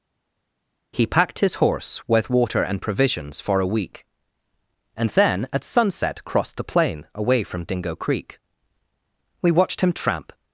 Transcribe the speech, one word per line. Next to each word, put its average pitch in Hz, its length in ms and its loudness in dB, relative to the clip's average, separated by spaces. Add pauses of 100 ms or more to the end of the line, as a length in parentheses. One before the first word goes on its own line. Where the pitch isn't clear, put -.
(960)
He 113 120 2
packed - 340 0
his 190 140 2
horse - 520 -2
with 113 240 2
water 120 320 2
and 95 180 -2
provisions 98 600 -2
for 98 180 0
a 95 140 0
week, - 320 -4 (920)
And 113 140 -2
then, 123 420 2
at 135 120 -2
sunset, - 580 0
crossed - 340 -2
the - 60 -6
plain, 110 440 0 (100)
away 110 260 2
from 87 220 -6
Dingo 87 320 -4
Creek. - 420 -4 (1000)
We 175 100 4
watched 165 300 2
him 180 120 4
tramp - 380 -4 (220)